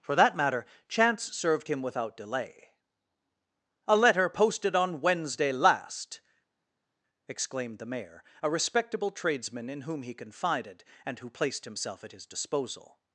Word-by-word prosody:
For 140 Hz, -, -3 dB
that -, -, +8 dB
matter, 135 Hz, -5 st, +1 dB, 0.2 s
chance 230 Hz, 0 st, +4 dB
served 170 Hz, -11 st, 0 dB
him 150 Hz, -4 st, -2 dB
without 115 Hz, -3 st, -4 dB
delay: -, -, -7 dB, 1.2 s
"A 215 Hz, -, +7 dB
letter 200 Hz, -5 st, +7 dB
posted 210 Hz, -1 st, +2 dB
on 180 Hz, -4 st, +2 dB
Wednesday 155 Hz, -5 st, +1 dB
last?" 130 Hz, -, +2 dB, 1.1 s
exclaimed 120 Hz, -5 st, -5 dB
the 115 Hz, -, -11 dB
mayor, 110 Hz, -10 st, -9 dB, 0.2 s
a 155 Hz, -, +1 dB
respectable 205 Hz, +6 st, 0 dB
tradesman 125 Hz, -, -4 dB
in 140 Hz, 0 st, -9 dB
whom 150 Hz, 0 st, -7 dB
he 120 Hz, 0 st, -10 dB
confided 110 Hz, -2 st, -4 dB, 0.2 s
and -, -, -7 dB
who 120 Hz, -1 st, -13 dB
placed 135 Hz, +1 st, -3 dB
himself 105 Hz, -, -7 dB
at -, -, -13 dB
his -, -, -16 dB
disposal. -, -, -5 dB
150 Hz, 140 wpm, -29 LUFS, 125-185 Hz, 1.2 s, that